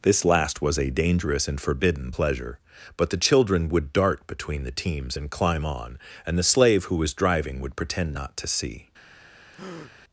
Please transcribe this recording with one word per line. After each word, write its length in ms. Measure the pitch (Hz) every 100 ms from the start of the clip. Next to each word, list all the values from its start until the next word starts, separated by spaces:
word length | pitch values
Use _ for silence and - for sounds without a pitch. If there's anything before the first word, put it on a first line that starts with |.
This 220 | 95 104
last 380 | 87 85 73 -
was 160 | 71 71
a 100 | 69
dangerous 580 | 65 82 87 80 71 -
and 140 | 69
forbidden 500 | - 69 87 73 64
pleasure, 520 | 64 76 64 62 - _ - - -
but 140 | 87
the 60 | 90
children 500 | - 139 110 90 80
would 240 | 85 71
dart 360 | 95 95 - -
between 340 | - - 73
the 80 | 62
teams 480 | - 90 76 65 71
and 140 | 71
climb 340 | - 87 82
on, 340 | 76 65 58 62 - - -
and 100 | 87
the 60 |
slave 420 | 90 131 123 101
who 120 | - 85
was 180 | 78
driving 460 | - 95 82 71 65
would 160 | 67 -
pretend 380 | 85 - 82
not 240 | 69 69 -
to 100 | -
see. 400 | - 60 58 _ - - - - - - - 190 165 151 - -